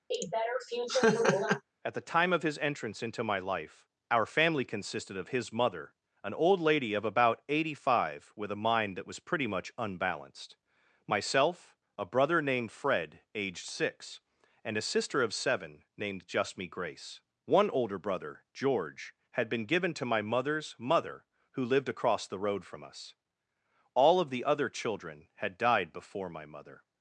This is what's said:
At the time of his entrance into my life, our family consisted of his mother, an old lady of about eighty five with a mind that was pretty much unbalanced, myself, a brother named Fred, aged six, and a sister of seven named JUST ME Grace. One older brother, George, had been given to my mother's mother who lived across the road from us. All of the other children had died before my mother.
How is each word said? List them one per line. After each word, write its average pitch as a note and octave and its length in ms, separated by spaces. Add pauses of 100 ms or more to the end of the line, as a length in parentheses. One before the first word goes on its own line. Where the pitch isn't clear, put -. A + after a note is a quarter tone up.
(1800)
At A#2+ 100
the A#2+ 60
time F3 300
of E3 120
his D3+ 160
entrance C3+ 440
into A#2 220
my G2+ 140
life, F#2 460 (240)
our A#2 160
family D#3 380
consisted G#2 540
of F2+ 120
his A#2+ 220
mother, G#2 420 (300)
an G2+ 100
old F3 280
lady D3+ 320
of G#2 100
about A2+ 460
eighty D#3 240
five F2 640
with G#2 160
a G2+ 100
mind A2 340
that F#2+ 100
was G2 120
pretty D3 280
much F#2+ 300
unbalanced, F2+ 760 (520)
myself, C#3 680 (220)
a G2+ 80
brother C#3+ 360
named B2+ 300
Fred, F#2 480 (160)
aged G2 320
six, - 540 (420)
and A2 140
a G#2+ 40
sister F#3 400
of A2+ 120
seven F2 500 (140)
named G2+ 280
JUST - 320
ME F#2+ 100
Grace. E2+ 520 (260)
One F#3 260
older G#2 260
brother, E2 460 (100)
George, F#2+ 640 (160)
had A#2 180
been A#2 160
given F3 300
to B2+ 100
my A2+ 160
mother's B2+ 560
mother A#2 480 (280)
who C3 120
lived C3 240
across - 380
the F#2+ 120
road G2 240
from D2 200
us. - 320 (800)
All D#3 240
of D3+ 100
the B2 140
other C#3 260
children E2+ 680
had F#2+ 200
died A2 340
before F#2 380
my D#2 160
mother. D2 380 (180)